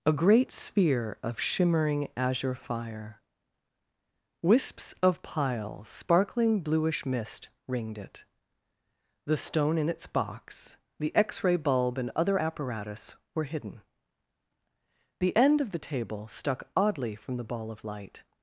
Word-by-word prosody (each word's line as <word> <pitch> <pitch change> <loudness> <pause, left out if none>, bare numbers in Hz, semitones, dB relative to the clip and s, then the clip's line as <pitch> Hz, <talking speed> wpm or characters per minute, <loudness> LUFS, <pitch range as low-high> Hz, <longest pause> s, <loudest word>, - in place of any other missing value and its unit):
A 155 - +5
great 205 - +6
sphere 130 - +1
of 115 0 -5
shimmering 155 -5 +2
azure 130 0 0
fire! 110 -3 -8 1.2
Wisps 220 +10 +3
of 185 -1 +4
pile, 120 -8 -3
sparkling 205 - +2
bluish 160 0 0
mist 125 -4 -4 0.2
ringed 110 -4 -4
it. 100 - -13 1.0
The 155 +1 +2
stone 155 +2 +1
in 155 0 +1
its 170 - -4
box, - - -5 0.2
the 150 0 -3
X 215 0 +3
ray 180 -2 +5
bulb 130 -5 +1
and 120 -1 -2
other 190 +4 +2
apparatus 120 - -4 0.2
were 160 - 0
hidden. 150 -6 -7 1.4
The 185 +2 +1
end 285 +5 +7
of 250 -8 -2
the 170 - -3
table 115 -7 -5
stuck 130 +3 -4
oddly 140 - +1
from 125 +3 -6
the 120 - -4
ball 115 -1 -6
of 110 - -14
light. 105 -2 -10
145 Hz, 135 wpm, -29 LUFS, 115-170 Hz, 1.4 s, end